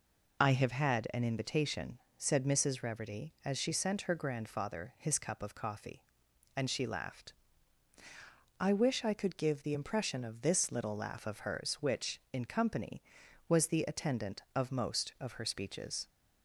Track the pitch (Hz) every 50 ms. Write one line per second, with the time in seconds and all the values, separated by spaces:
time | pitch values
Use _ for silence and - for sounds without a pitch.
0 | _ _ _ _ _ _ _ _ 143 139 135 127 139 120 120 131 151 139 123 113
1 | 113 - - 123 120 117 113 107 107 - - 156 147 - - - 76 65 117 -
2 | _ _ _ _ - - 156 139 131 139 143 - - 147 131 127 - 120 113 110
3 | 110 107 104 107 135 160 _ _ - 143 135 - - 165 160 - - 185 202 202
4 | - - 175 156 - 139 123 117 110 - - 110 101 104 - 82 87 127 - _
5 | - 156 143 - - - 107 - 101 101 - - - 110 104 - - - - -
6 | _ _ _ _ _ _ _ _ _ _ _ 135 135 127 - - 131 113 104 82
7 | 53 - - - - - - _ _ _ _ _ _ _ _ _ _ _ _ -
8 | - - - - - - - - _ _ _ _ 185 196 202 196 233 262 262 -
9 | - 220 208 - - 190 - - 156 156 151 139 - 151 147 143 143 - - 220
10 | 202 - - 127 123 113 110 117 117 156 185 - - - 123 123 - 107 107 104
11 | 107 104 - - - 110 101 - - 107 85 - - - - - 147 139 113 -
12 | - - - - _ _ - 127 120 - - 220 233 220 - 131 101 - - -
13 | _ - - - - - - - _ _ 170 165 156 - 170 160 - - - -
14 | - 160 131 110 110 98 - - - _ _ 131 131 123 131 127 110 - - -
15 | - - - _ 139 120 - - 113 - - - 98 95 - - - - - -
16 | - _ _ _ _ _ _ _